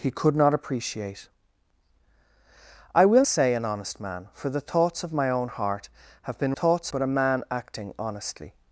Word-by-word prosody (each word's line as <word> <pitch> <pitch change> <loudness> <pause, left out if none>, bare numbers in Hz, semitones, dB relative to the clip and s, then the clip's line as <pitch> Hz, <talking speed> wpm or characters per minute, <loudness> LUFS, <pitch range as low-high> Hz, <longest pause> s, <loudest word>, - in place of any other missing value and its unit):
He 135 - 0
could 155 +3 +1
not 145 -1 +5
appreciate 115 -8 -6 1.7
I 180 - +9
will 240 +7 +8
say 130 - +4
an 115 -1 -2
honest 105 -2 -6
man, 95 -2 -9
for 140 - -6
the 145 +1 -3
thoughts 170 +3 0
of 170 - -8
my 140 -3 +1
own 125 -1 -1
heart 100 -4 -5 0.3
have - - -8
been 135 -1 0
thoughts 170 +4 +1
but 135 - -4
a 135 - +1
man 135 -1 +1
acting 115 -5 -7
honestly. 105 -1 -8
130 Hz, 170 wpm, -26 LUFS, 110-150 Hz, 1.7 s, I